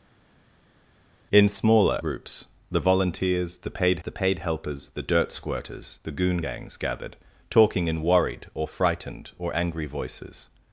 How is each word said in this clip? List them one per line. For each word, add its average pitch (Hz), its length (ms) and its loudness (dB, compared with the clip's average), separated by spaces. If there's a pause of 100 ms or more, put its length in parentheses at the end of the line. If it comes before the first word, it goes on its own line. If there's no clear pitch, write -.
(1300)
In 101 160 8
smaller 104 520 4
groups, - 480 -4 (260)
the 87 80 2
volunteers, 90 800 2
the - 140 -8
paid 90 280 0
the - 140 -10
paid 95 260 0
helpers, 80 520 -6
the 73 120 -8
dirt 85 280 0
squirters, - 720 -8
the 80 80 -6
goon 90 300 0
gangs, 58 380 -6
gathered, 60 400 -6 (340)
talking 104 360 4
in 80 140 0
worried 80 540 2
or 78 120 -2
frightened 82 720 -4
or 85 180 -6
angry 82 300 -2
voices. - 640 -8 (240)